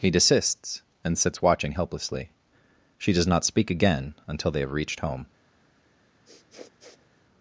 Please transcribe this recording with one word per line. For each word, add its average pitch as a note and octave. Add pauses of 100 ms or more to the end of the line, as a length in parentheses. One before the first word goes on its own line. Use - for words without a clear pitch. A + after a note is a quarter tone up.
He -
desists, - (220)
and E2+
sits -
watching D#2
helplessly. - (680)
She -
does E2+
not E2+
speak -
again D#2+ (140)
until D#2
they D2
have C2+
reached D2+
home. C2+ (2250)